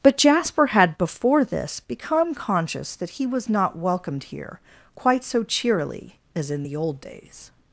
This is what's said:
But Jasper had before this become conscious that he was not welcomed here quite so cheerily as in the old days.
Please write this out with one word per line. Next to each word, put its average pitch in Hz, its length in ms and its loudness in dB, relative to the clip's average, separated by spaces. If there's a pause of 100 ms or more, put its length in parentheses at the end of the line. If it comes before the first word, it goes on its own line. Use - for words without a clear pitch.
But 277 140 8
Jasper 302 500 4
had 180 300 4
before 254 480 2
this - 340 -6
become 320 540 -2
conscious 170 640 -4
that - 160 -8
he - 160 -4
was 247 220 -4
not 202 280 0
welcomed 175 480 -4
here - 340 -12 (360)
quite 254 280 2
so 233 200 -2
cheerily - 760 -4 (180)
as 147 140 -6
in 143 140 -4
the 143 140 -8
old 151 260 -6
days. - 500 -20 (220)